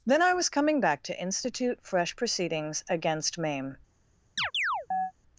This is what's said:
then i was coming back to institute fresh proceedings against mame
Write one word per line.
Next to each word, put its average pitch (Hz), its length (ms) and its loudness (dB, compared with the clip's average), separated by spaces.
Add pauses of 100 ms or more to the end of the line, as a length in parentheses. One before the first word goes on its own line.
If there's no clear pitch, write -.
then 285 200 4
i 359 100 6
was 359 160 0
coming 294 300 2
back 160 240 2
to - 180 -8
institute 233 640 -2
fresh 175 300 0
proceedings 165 760 -2
against 160 480 0
mame 139 400 -4 (1600)